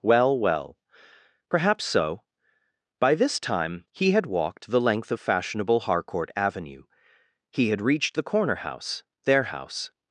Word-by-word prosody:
Well, 125 +4 +5
well. - - -1 0.7
Perhaps 190 +5 +2
so... - - 0 0.8
By - - +5
this 275 +4 +2
time 85 0 -3
he 190 0 +2
had 215 +2 +3
walked 85 +6 -4
the 125 +2 +3
length 115 -2 0
of 120 - -1
fashionable 105 +4 0
Harcourt 85 -5 -2
Avenue; 95 -9 -3 0.7
he 120 -4 +1
had 105 -1 0
reached 145 +7 +1
the 155 - -1
corner 210 - 0
house, 70 -5 -6 0.2
their 135 0 +5
house. - - -7
115 Hz, 140 wpm, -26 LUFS, 95-155 Hz, 0.8 s, Well